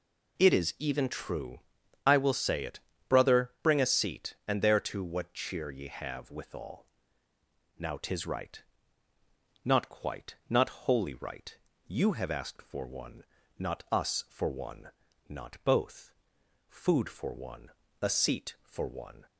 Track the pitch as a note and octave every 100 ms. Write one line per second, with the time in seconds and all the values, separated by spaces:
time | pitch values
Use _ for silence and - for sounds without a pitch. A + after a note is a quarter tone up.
0 | _ _ _ - F#3 A#2+ E2+ - D3 C#3+
1 | C3+ - - E2 C3+ - _ _ _ _
2 | - C#3+ C3+ B2 - D2+ C2 - _ _
3 | _ C3 C3 B2+ B2 _ D#3+ D3 C3 -
4 | G2 B1 - - - G#2 G#2+ G#2+ - G#2
5 | F2+ E2+ F2 - - F2 D2+ C2+ C#2 -
6 | C#2 B1+ B1+ C#3+ - A#2 G#2 - _ _
7 | _ _ _ _ _ _ _ _ E2 D2
8 | - F2+ E2+ B1 G1+ - _ _ _ _
9 | _ _ _ _ _ _ B2 C3+ - -
10 | - G#1 - - _ A#2+ C3 - - B2
11 | E2 B1 G1+ - - - _ _ _ G2+
12 | G#3 C3 F2 D2 B1+ - - C#2+ B1+ B1+
13 | A#1+ - - _ _ _ F#2 E2+ - G#2+
14 | - - - - E2+ C2 A#1+ G#1+ - _
15 | _ _ _ C#2+ A1+ - - B2+ - -
16 | - _ _ _ _ _ _ - - D#3
17 | G2+ - C#2 A#1+ B1+ A#1 - _ _ _
18 | G2+ - - C3+ - - _ - C#2+ A#1
19 | G1+ G#1+ -